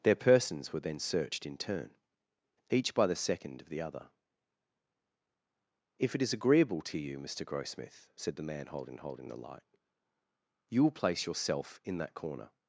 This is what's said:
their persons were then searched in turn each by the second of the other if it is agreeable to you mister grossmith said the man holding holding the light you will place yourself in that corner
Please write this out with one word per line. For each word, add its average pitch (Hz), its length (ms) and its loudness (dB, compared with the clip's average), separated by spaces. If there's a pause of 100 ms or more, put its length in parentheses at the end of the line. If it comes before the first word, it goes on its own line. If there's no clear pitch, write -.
their 104 120 8
persons 120 580 4
were 80 60 -2
then 76 200 -4
searched - 460 -2
in 71 120 -8
turn 87 340 -4 (800)
each 127 220 2
by 110 120 6
the 87 100 2
second 69 460 -4
of - 80 -20
the 78 120 -4
other 71 280 -8 (1900)
if - 180 0
it 131 60 0
is 120 100 0
agreeable 123 520 4
to - 140 -6
you 69 220 -6
mister 69 240 -10
grossmith - 720 -10
said 73 220 -6
the 78 120 -6
man 71 180 -8
holding 64 320 -10
holding 64 300 -12
the 58 120 -10
light 65 240 -14 (1040)
you 123 160 4
will 151 80 6
place 90 340 0
yourself - 580 -4
in 92 140 -4
that 80 160 -6
corner 71 380 -10 (160)